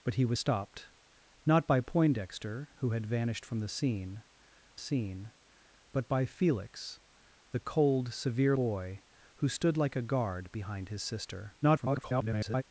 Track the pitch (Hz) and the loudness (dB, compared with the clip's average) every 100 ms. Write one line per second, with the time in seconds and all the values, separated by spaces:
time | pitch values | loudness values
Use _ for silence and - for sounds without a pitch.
0 | - 117 120 120 - 107 101 - - _ | -2 2 2 2 2 0 -2 -12 -20 _
1 | _ _ _ _ - 160 - 131 - 170 | _ _ _ _ 4 4 6 2 4 4
2 | 160 117 92 - 110 113 147 - 123 113 | 4 4 -2 -8 -8 -8 -10 -4 -2 0
3 | 107 117 117 110 - 113 107 - 139 104 | -2 0 0 -4 -6 -4 -4 -2 -2 -2
4 | 95 104 - _ _ _ _ - - 139 | -6 -10 -16 _ _ _ _ -16 -2 -2
5 | 101 92 110 _ _ _ _ _ _ 139 | -2 -6 -12 _ _ _ _ _ _ -4
6 | 123 131 131 - 180 113 98 - - - | 0 0 -2 2 2 2 -4 -12 -14 -14
7 | _ _ _ _ _ 123 - 160 143 131 | _ _ _ _ _ -6 -2 2 4 4
8 | 123 - 139 117 139 135 120 101 92 98 | 0 -4 -2 2 4 4 2 -2 -6 -10
9 | _ - - - 143 - 170 156 143 131 | _ -20 -20 -2 -2 2 0 2 0 0
10 | 117 135 107 90 92 110 95 101 95 104 | -2 0 0 -4 -6 -8 -6 -6 -6 -8
11 | - 110 - 95 104 - 147 156 127 135 | -6 -8 -8 -10 -12 0 4 4 2 -2
12 | - 127 113 107 110 127 - | -2 -2 0 -2 0 -2 -2